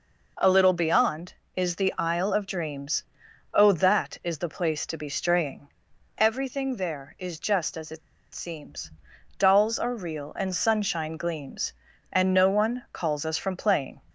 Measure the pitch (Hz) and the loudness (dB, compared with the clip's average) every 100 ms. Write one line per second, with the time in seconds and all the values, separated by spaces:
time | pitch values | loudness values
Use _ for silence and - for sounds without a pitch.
0 | _ _ _ - 190 185 185 175 160 175 | _ _ _ 0 4 6 4 4 2 2
1 | 233 156 175 - _ - 180 175 190 - | 2 -2 -10 -16 _ -4 -4 0 -2 0
2 | 165 170 196 202 196 185 160 139 139 - | -2 0 0 0 -2 -6 -4 -6 -6 -8
3 | _ _ - - _ - 208 165 185 202 | _ _ -20 -20 _ 4 4 6 4 2
4 | 139 - 175 156 165 - 165 151 - 156 | -2 -8 -6 -4 -6 -2 -2 -2 -6 -6
5 | 151 - - 175 147 - 143 _ _ - | -6 -4 2 2 0 -8 -20 _ _ -20
6 | _ - 220 226 269 277 269 226 180 147 | _ 0 0 2 -4 -2 -4 -2 -4 -4
7 | 139 - 180 160 - 196 - 160 156 160 | -10 -8 -8 -6 0 0 0 -8 -10 -12
8 | _ _ _ - 175 160 143 143 - - | _ _ _ -12 -10 -10 -10 -14 -14 -16
9 | - - - - 190 196 214 220 247 240 | -20 -20 -20 2 6 6 4 0 -4 -2
10 | 175 156 143 - 190 185 226 220 202 170 | -4 -6 -6 -4 -4 0 2 2 0 -2
11 | 156 160 170 160 135 - - - _ _ | -4 -2 -2 -2 -8 -8 -8 -10 _ _
12 | _ 190 185 185 190 202 220 247 - - | _ 0 2 4 4 4 0 -2 -8 -4
13 | 165 151 160 160 196 185 214 170 131 - | -2 -2 -4 -4 -4 -2 2 2 0 -14
14 | - | -20